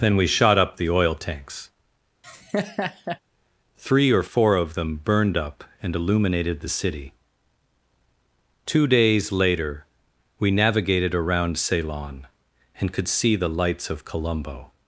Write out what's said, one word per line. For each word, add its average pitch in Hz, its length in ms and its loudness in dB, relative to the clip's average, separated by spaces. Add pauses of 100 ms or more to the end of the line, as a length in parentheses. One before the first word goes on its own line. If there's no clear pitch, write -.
Then 104 160 4
we 95 80 4
shot 104 320 4
up 92 200 0
the 85 120 -2
oil 85 240 2
tanks; - 560 -12 (2000)
three 135 340 2
or 95 140 4
four 107 320 4
of 82 180 0
them 80 240 -4
burned 104 400 2
up 73 260 -6 (200)
and 87 120 -4
illuminated 87 680 0
the 76 80 -10
city. 73 440 -6 (1500)
Two 151 200 2
days 110 440 4
later 85 560 0 (520)
we 101 120 0
navigated 98 640 2
around 87 420 0
Ceylon, 73 720 -6 (520)
and 92 140 -4
could 92 160 -6
see 113 260 0
the 87 140 -2
lights 87 400 -4
of 78 160 -8
Colombo. 80 680 -8 (160)